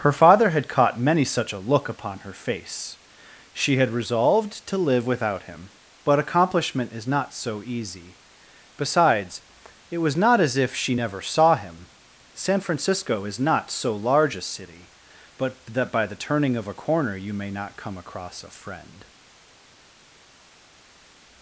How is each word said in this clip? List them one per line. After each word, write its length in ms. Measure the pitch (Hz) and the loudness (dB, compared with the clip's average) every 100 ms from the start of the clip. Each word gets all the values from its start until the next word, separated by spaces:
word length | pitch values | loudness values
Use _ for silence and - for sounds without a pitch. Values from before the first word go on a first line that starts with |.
Her 100 | 147 | 4
father 380 | 139 165 208 220 | 8 8 8 6
had 180 | 160 127 | 2 0
caught 320 | - 113 110 | 2 2 4
many 240 | 131 165 | 2 2
such 300 | 127 - 110 | 2 -2 -4
a 60 | 101 | -8
look 280 | 98 139 - | 0 0 0
upon 340 | 107 104 95 | -10 -10 -10
her 120 | 98 | -14
face. 640 | 90 - 95 - - - - - - - - - | -8 -6 -6 -8 -12 -12 -14 -20 -20 -20 -20 -18
She 240 | - - 131 | -6 0 2
had 160 | 127 | 2
resolved 720 | 117 110 117 127 208 208 - | 0 -2 2 4 4 0 -12
to 100 | - | -6
live 300 | 196 160 123 | -2 2 2
without 380 | 120 120 110 92 | 2 -2 -2 -4
him, 260 | - 82 92 - - - | -10 -16 -18 -20 -20 -6
but 140 | - 143 | 2 2
accomplishment 760 | 147 175 185 185 151 135 120 | 2 2 2 2 -2 -4 -6
is 140 | 117 | -6
not 300 | 113 143 - | -2 -2 -4
so 260 | - 120 107 | -8 -8 -8
easy. 540 | 113 120 104 92 87 - - - - - - - | -8 -8 -8 -12 -18 -20 -20 -20 -20 -20 -20 -8
Besides, 640 | 143 175 160 110 92 - - - - - - | 0 4 6 4 -2 -12 -18 -20 -20 -20 -10
it 80 | 170 | -2
was 180 | 160 139 | 0 2
not 240 | 220 233 | 4 4
as 160 | 151 123 | 4 2
if 160 | 127 | 0
she 220 | - - | -2 -2
never 280 | 120 117 95 | -2 -2 -6
saw 360 | - - 160 143 | -4 4 4 4
him. 300 | 98 82 92 - - - - | -2 -16 -20 -20 -20 -20 -20
San 280 | - - 196 | -8 0 0
Francisco 640 | 185 151 - 190 - 110 | 0 -2 0 -2 -2 -4
is 160 | 101 101 | -4 -2
not 300 | 143 131 - | 0 0 0
so 220 | - 131 | -4 -4
large 440 | 104 110 143 151 107 | -2 2 4 2 -2
a 40 | |
city 500 | - - 87 82 90 - - - - - | -10 -12 -14 -20 -20 -20 -20 -20 -20 -6
but 220 | 131 123 - | -6 -6 -6
that 220 | 117 123 | -4 -2
by 120 | 117 | 0
the 120 | 104 104 | -2 -6
turning 400 | - 147 143 120 | -2 0 0 0
of 100 | 98 | -4
a 60 | |
corner 420 | 98 - 160 127 | -8 -2 0 0
you 180 | 95 101 | -4 -6
may 180 | 101 101 | -6 -6
not 260 | 98 101 - | -6 -8 -10
come 200 | 110 92 | -12 -12
across 460 | - 101 90 - | -12 -12 -12 -14
a 60 | - | -16
friend. 560 | - - 90 76 - - - - - - - - - - - - - - - - - - - - - - - - - | -16 -14 -14 -16 -20 -20 -20 -20 -20 -20 -20 -20 -20 -20 -20 -20 -20 -20 -20 -20 -20 -20 -20 -20 -20 -20 -20 -20 -20